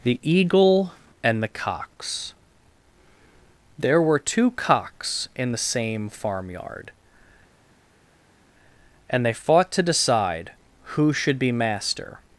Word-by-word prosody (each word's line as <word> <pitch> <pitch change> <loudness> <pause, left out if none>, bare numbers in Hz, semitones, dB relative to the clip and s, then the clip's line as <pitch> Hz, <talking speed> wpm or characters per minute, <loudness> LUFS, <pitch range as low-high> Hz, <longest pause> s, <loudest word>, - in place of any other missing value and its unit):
THE 125 0 0
EAGLE 190 +2 +4 0.3
AND 110 -1 +2
THE - - -1
COCKS 110 - -7 1.4
There 170 - +3
were 155 -2 +4
two 230 +11 +1
Cocks 245 - -1
in 125 -1 -3
the 115 - -4
same 110 -2 -2
farmyard, 95 -4 -9 2.2
and 125 -1 0
they 115 - +2
fought 165 +11 +3
to 190 - +2
decide 170 -3 +1 0.4
who 150 0 +3
should 140 -1 0
be 130 -1 +1
master. 115 -4 -3
130 Hz, 105 wpm, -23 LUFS, 110-170 Hz, 2.2 s, EAGLE